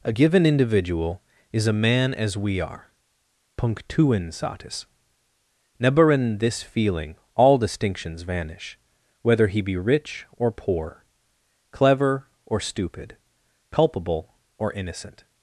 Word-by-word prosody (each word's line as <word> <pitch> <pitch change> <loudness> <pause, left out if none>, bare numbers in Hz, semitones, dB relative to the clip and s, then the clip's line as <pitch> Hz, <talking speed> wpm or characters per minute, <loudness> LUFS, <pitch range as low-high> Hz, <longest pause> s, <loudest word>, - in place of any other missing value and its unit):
A - - -2
given 160 - +5
individual 95 - +1 0.3
is 110 0 -1
a 110 - +3
man 125 +5 +2
as 105 -2 -3
we 100 -2 -2
are; - - -10 0.6
punctuin 115 - 0
satis; - - -8 0.9
never 150 +5 +6
in 120 -7 0
this 115 +1 -1
feeling 85 -8 -3 0.2
all 135 +3 +7
distinctions 90 -5 -4
vanish, 85 -3 -8 0.4
whether 115 -2 +4
he 105 +2 -1
be 95 -1 -4
rich 130 +12 -1
or 120 -2 -1
poor, 80 -6 -5 0.7
clever 135 0 +3 0.2
or - - -2
stupid, - - -7 0.5
culpable 90 - -1 0.2
or - - -3
innocent. 95 -4 -11
110 Hz, 115 wpm, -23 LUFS, 90-130 Hz, 0.9 s, all